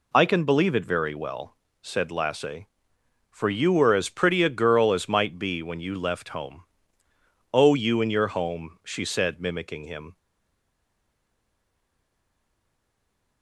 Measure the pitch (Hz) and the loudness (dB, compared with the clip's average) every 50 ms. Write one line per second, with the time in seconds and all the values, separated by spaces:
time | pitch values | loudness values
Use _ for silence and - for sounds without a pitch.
0 | _ _ - 127 165 180 202 180 156 139 139 143 180 196 135 107 87 - 90 82 | _ _ 4 4 4 4 2 0 4 4 4 4 4 2 0 -2 -2 0 0 0
1 | 78 76 76 76 78 67 65 64 69 - _ _ _ _ _ _ _ - - 101 | 0 -2 -4 -6 -8 -8 -8 -10 -12 -16 _ _ _ _ _ _ _ -6 -4 -4
2 | 87 80 85 82 78 76 76 - - 73 73 82 98 _ _ _ _ _ _ _ | -4 -2 -4 -4 -4 -4 -4 -6 -10 -10 -12 -12 -16 _ _ _ _ _ _ _
3 | _ _ _ _ _ _ _ - 117 104 101 107 143 180 185 160 139 117 104 95 | _ _ _ _ _ _ _ -4 -2 -2 0 0 0 2 4 4 4 4 4 2
4 | 90 - _ - - 180 185 180 170 160 127 110 113 117 117 117 113 107 98 90 | 0 -4 _ 0 2 2 2 2 0 0 0 2 2 4 4 4 4 4 2 0
5 | - - 107 104 104 98 80 90 101 95 90 82 80 82 85 85 85 92 98 95 | 0 0 0 0 0 0 -4 -6 -6 -4 -4 -6 -6 -8 -8 -8 -8 -8 -6 -4
6 | 90 87 87 - - - - 90 71 67 71 87 - _ _ _ _ _ _ _ | -4 -4 -4 -6 -8 -12 -10 -10 -10 -10 -14 -18 -20 _ _ _ _ _ _ _
7 | _ _ _ _ _ _ _ _ _ _ - 127 143 147 147 135 107 113 117 113 | _ _ _ _ _ _ _ _ _ _ 4 6 6 6 6 4 2 0 2 2
8 | 113 110 107 107 107 98 - 95 87 85 85 82 82 80 - _ _ - - - | 0 2 2 0 0 0 -2 -4 -4 -4 -6 -8 -10 -14 -16 _ _ -12 -8 -6
9 | 92 - - 107 95 87 80 80 90 90 85 85 80 - - 76 76 78 85 76 | -6 -4 -2 0 -2 -2 -2 -4 -6 -4 -4 -6 -8 -10 -12 -12 -12 -12 -12 -12
10 | 78 80 90 _ _ _ _ _ _ _ _ _ _ _ _ _ _ _ _ _ | -14 -16 -20 _ _ _ _ _ _ _ _ _ _ _ _ _ _ _ _ _
11 | _ _ _ _ _ _ _ _ _ _ _ _ _ _ _ _ _ _ _ _ | _ _ _ _ _ _ _ _ _ _ _ _ _ _ _ _ _ _ _ _
12 | _ _ _ _ _ _ _ _ _ _ _ _ _ _ _ _ _ _ _ _ | _ _ _ _ _ _ _ _ _ _ _ _ _ _ _ _ _ _ _ _
13 | _ _ _ _ _ _ _ _ | _ _ _ _ _ _ _ _